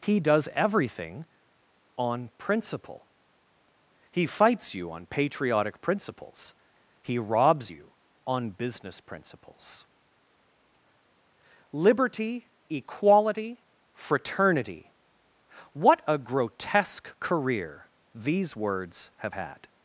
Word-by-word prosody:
He 210 0 +3
does 155 -3 +4
everything 150 - 0 0.7
on 120 -1 -3
principle. 210 +2 -4 1.0
He 175 -1 +1
fights 215 - +3
you 90 -4 -8
on 85 +2 -13
patriotic 125 - -1
principles; 185 +3 -6 0.5
he 120 - -4
robs 115 - +3
you 85 - -18 0.3
on 125 -4 -2
business 120 +6 -9
principles...." - - -13 1.9
Liberty, 225 - +2 0.2
equality, 210 - +3 0.3
fraternity 135 - 0 0.8
what 280 - +6
a 155 -1 +2
grotesque 135 - -1
career 130 - -2 0.3
these 155 - -2
words 95 -5 -5
have - - -7
had. - - -10
145 Hz, 85 wpm, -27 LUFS, -, 1.9 s, what